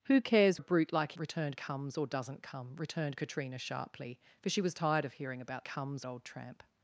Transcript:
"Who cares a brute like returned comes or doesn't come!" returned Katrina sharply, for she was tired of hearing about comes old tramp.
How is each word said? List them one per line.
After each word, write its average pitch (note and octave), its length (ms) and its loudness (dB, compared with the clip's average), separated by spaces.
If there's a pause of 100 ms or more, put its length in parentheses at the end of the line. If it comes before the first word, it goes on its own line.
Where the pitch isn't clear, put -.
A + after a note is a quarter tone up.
"Who C4+ 140 8
cares G#3 400 8
a - 60 -10
brute D#3+ 300 4
like D#3 260 0
returned D3+ 400 -4
comes C#3 440 -4
or D3 100 0
doesn't C3+ 360 -6
come!" C3 340 -10
returned D3+ 400 -4
Katrina C3 400 -6
sharply, C3 600 -8 (200)
for F#3+ 100 -4
she G#3 120 2
was F3+ 120 0
tired D#3 300 2
of C3+ 100 -8
hearing C3 280 -8
about B2+ 240 -8
comes C#3 440 -6
old B2 180 -10
tramp. B2+ 380 -14 (220)